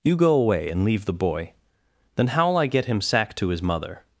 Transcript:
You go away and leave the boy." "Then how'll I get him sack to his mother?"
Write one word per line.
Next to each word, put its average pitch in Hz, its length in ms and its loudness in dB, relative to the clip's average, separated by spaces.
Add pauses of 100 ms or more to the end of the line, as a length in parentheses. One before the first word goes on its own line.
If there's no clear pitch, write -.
You 165 120 2
go 165 180 4
away 104 360 2
and 90 140 0
leave 104 220 0
the 95 80 -2
boy." 82 400 -4 (600)
"Then 120 120 2
how'll 170 300 0
I 156 100 2
get 127 180 -2
him 110 160 -2
sack 110 340 -2
to 95 140 -2
his 87 120 -2
mother?" 85 440 -4 (160)